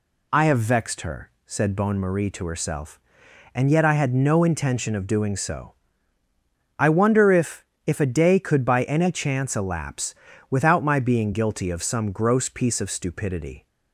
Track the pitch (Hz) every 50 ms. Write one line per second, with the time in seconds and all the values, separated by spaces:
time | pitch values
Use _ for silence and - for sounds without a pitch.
0 | _ _ _ _ _ _ - 147 156 156 143 123 110 107 127 117 - - - -
1 | - 85 69 60 - _ _ _ _ _ - - 110 101 98 101 101 101 101 98
2 | 95 92 95 101 104 98 - - 92 85 82 - - - 80 71 73 - - _
3 | _ _ _ _ _ - - - - _ _ - 131 139 151 160 156 151 151 147
4 | 147 127 123 131 135 143 156 170 170 170 156 - 147 135 123 117 - 117 110 101
5 | 95 98 110 107 107 104 98 92 - - 80 65 60 - _ _ _ _ _ _
6 | _ _ _ _ _ _ _ _ _ _ _ _ _ _ _ - 135 156 156 170
7 | 202 214 220 220 214 196 185 175 156 - - - _ _ _ _ _ - 147 -
8 | 156 131 117 156 160 175 185 196 - - 151 139 123 127 123 123 123 - 143 160
9 | 175 185 170 - - 147 135 135 135 - - 113 98 95 87 80 73 69 - -
10 | - - - _ _ - - - _ _ 131 135 139 160 170 175 120 147 147 139
11 | 120 123 123 113 110 104 95 110 110 110 104 - 101 90 85 82 - - - 117
12 | 107 104 92 - 110 117 123 131 123 - _ - 127 120 - - 104 95 - -
13 | - 90 82 - 113 95 90 85 73 69 64 - _ _ _ _ _ _